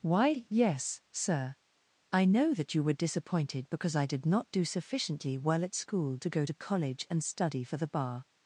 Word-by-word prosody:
"Why, 235 - +3
yes, 210 - +2
sir. 135 -8 -1 0.5
I 185 0 +5
know 255 +12 +6
that 150 - -3
you 155 - +3
were 150 0 +2
disappointed 150 -4 -2
because 165 +1 -2
I 145 -1 +3
did 140 -1 -4
not 195 +9 +2
do 185 -3 +1
sufficiently 160 - -2
well 160 +4 +1
at 180 +3 -4
school 150 -11 -1
to 175 - -3
go 155 -3 +1
to 155 +2 -2
college 150 -6 -3
and 165 -3 0
study 150 -5 -1
for 140 +6 -6
the 165 - -2
bar." 130 -2 -4
160 Hz, 190 wpm, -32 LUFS, 140-185 Hz, 0.5 s, know